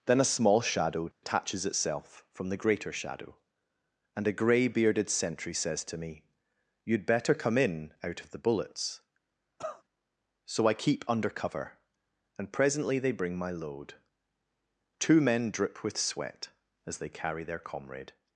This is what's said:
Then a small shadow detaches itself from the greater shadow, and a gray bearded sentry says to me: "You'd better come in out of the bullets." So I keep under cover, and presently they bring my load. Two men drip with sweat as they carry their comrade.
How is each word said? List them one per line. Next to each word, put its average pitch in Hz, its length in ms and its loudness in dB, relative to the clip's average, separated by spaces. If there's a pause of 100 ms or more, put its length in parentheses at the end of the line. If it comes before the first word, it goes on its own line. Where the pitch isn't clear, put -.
Then 127 120 6
a 135 60 6
small 110 360 6
shadow 82 460 0
detaches - 580 -4
itself - 680 -4
from 92 180 -6
the 92 80 -2
greater 101 340 0
shadow, - 460 -10 (800)
and 104 120 0
a 107 60 2
gray 120 340 4
bearded 110 440 2
sentry 85 420 -4
says 80 300 -4
to - 140 -8
me: 80 260 -8 (600)
"You'd 107 220 0
better 120 300 2
come 117 200 0
in 85 460 0
out 87 180 -6
of - 120 -18
the - 80 -12
bullets." - 640 -2 (1400)
So - 220 0
I 110 80 6
keep - 340 0
under 110 220 0
cover, - 480 -6 (580)
and 98 140 -8
presently 139 480 2
they 127 140 0
bring 90 240 -2
my 90 160 -4
load. 73 420 -8 (1040)
Two 160 220 6
men 120 320 2
drip - 320 -2
with 107 120 -4
sweat - 520 -6 (380)
as 85 120 -8
they 78 100 -8
carry 80 360 -6
their 82 160 -6
comrade. 67 540 -12 (220)